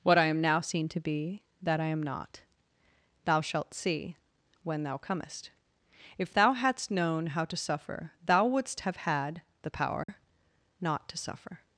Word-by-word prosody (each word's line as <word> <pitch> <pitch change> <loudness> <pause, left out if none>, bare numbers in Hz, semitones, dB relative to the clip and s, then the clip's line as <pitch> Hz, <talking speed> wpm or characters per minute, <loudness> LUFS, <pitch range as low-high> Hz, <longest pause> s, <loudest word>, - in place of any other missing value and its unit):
What 175 -1 +8
I 170 - +9
am 155 0 +2
now 160 0 +5
seen 160 -2 -1
to 175 - -4
be, 160 +5 -4 0.2
that 160 -3 +2
I 160 - 0
am 155 0 -1
not. 145 -3 -6 0.9
Thou 155 -1 +5
shalt 155 -1 -3
see, 175 -2 -2 0.5
when 155 -2 -3
thou 135 -2 -3
comest. 160 0 -6 0.7
If 185 -3 -4
thou 210 +5 +8
hadst 260 0 +1
known 165 -4 +1
how 165 +1 -1
to 170 +2 -6
suffer, 150 +1 -4
thou 180 +4 +7
wouldst 265 +2 0
have 190 -2 -2
had 150 0 -1 0.2
(the - - -6
power) - - -3 0.6
not - - -2
to - - -9
suffer. - - -8
165 Hz, 170 wpm, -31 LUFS, 155-185 Hz, 0.9 s, I